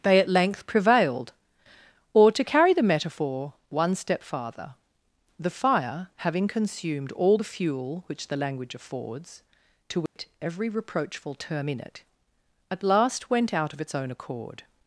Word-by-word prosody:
They 190 -1 +8
at 190 - +3
length 185 +2 +2
prevailed; 225 +3 +4 0.8
or, 215 0 +11
to 245 +5 0
carry 320 +7 +6
the 360 - +2
metaphor 150 - -1
one 165 +5 0
step 185 -1 -3
farther, 120 +3 -9 0.6
the 180 +2 -2
fire, 190 -3 0
having 180 +3 -1
consumed 185 - -4
all 195 +4 +5
the 220 - -2
fuel 160 -4 -5
which 150 0 -9
the 145 - -4
language 130 -3 -5
affords, 130 +4 -11 0.5
to 175 - -3
wit, 160 - -8
every 170 +9 -4
reproachful 170 -9 -5
term 145 0 -6
in 140 -5 -4
it, - - -16 0.7
at 190 +1 -7
last 220 +6 +3
went 235 -4 +2
out 155 -1 -1
of 155 - -10
its 155 - -7
own 135 -2 -4
accord. 120 -2 -11
170 Hz, 155 wpm, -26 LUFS, 145-210 Hz, 0.8 s, or